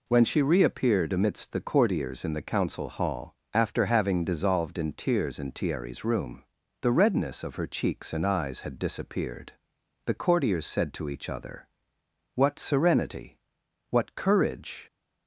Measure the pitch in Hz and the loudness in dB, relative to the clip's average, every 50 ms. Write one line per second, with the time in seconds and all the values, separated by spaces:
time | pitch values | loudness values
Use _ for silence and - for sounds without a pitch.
0 | _ _ 120 120 117 - - 151 139 135 170 196 175 127 - - - 123 107 95 | _ _ 4 6 6 6 4 0 2 4 4 4 4 2 2 0 2 2 4 4
1 | 85 73 95 90 101 104 - - - - - 95 - - - 143 123 107 95 80 | 2 0 0 2 0 0 0 -4 -10 -6 -6 -6 -6 0 2 2 4 4 2 -2
2 | 69 64 65 - - 85 76 76 73 - - 104 92 - - - 73 67 - - | -2 -4 -6 -6 -4 -4 -4 -4 -4 -2 0 0 0 0 -2 -6 -8 -8 -4 -2
3 | 92 80 69 62 64 - _ _ _ _ - 117 117 - _ 127 104 92 117 113 | -2 -2 -2 -4 -8 -12 _ _ _ _ 2 2 2 2 _ 0 2 4 4 2
4 | 95 98 92 87 85 95 87 78 90 98 92 87 82 80 80 87 80 78 - - | 4 4 2 2 2 0 -2 0 2 2 2 2 0 -2 -4 -2 -2 -2 -4 -4
5 | - 139 123 107 82 71 65 - 71 67 - - - 87 76 64 60 60 60 - | -2 0 0 0 0 -2 -4 -6 -6 -6 -6 -4 -2 -2 -2 -4 -6 -8 -10 -4
6 | - 113 117 101 73 62 62 69 _ _ _ _ _ _ _ _ - 123 120 147 | -2 0 0 0 -2 -4 -8 -14 _ _ _ _ _ _ _ _ 0 2 4 4
7 | 196 226 196 131 80 69 - - - 73 - - 85 76 - - - 92 76 _ | 4 4 2 0 -2 -2 -4 -6 -8 -6 -4 -4 -6 -4 -4 -2 -2 -2 -2 _
8 | - - - 78 85 98 98 87 76 69 64 - - 87 67 - - 92 - - | -8 -6 -2 -2 0 0 0 0 -2 -4 -6 -6 -8 -8 -6 -4 -4 -4 -4 -6
9 | 76 _ - - 78 64 60 - 71 - - _ _ _ _ _ _ _ _ _ | -8 _ -4 -4 -4 -4 -6 -12 -14 -18 -20 _ _ _ _ _ _ _ _ _
10 | _ - 113 _ - - 175 175 143 117 92 82 78 - - 104 87 76 - - | _ -6 -4 _ 2 2 2 2 2 2 0 0 -2 -4 -2 -2 -2 -2 -4 -6
11 | 80 73 71 67 - - 69 60 - - - - - _ _ _ _ _ _ _ | -6 -6 -6 -6 -6 -8 -8 -8 -8 -12 -14 -14 -18 _ _ _ _ _ _ _
12 | _ _ _ _ _ _ _ 123 135 143 - - - - 143 135 156 175 160 120 | _ _ _ _ _ _ _ 2 2 2 2 -4 -2 0 2 4 4 4 4 4
13 | 76 69 - 62 57 - _ _ _ _ _ _ _ _ _ _ _ _ - 120 | 2 0 -6 -10 -12 -12 _ _ _ _ _ _ _ _ _ _ _ _ 0 0
14 | 113 - _ - - 190 208 202 139 78 65 - 80 - - - - - _ _ | 0 0 _ -2 0 2 4 4 2 2 -2 -6 -12 -14 -16 -16 -18 -20 _ _
15 | _ _ _ _ _ | _ _ _ _ _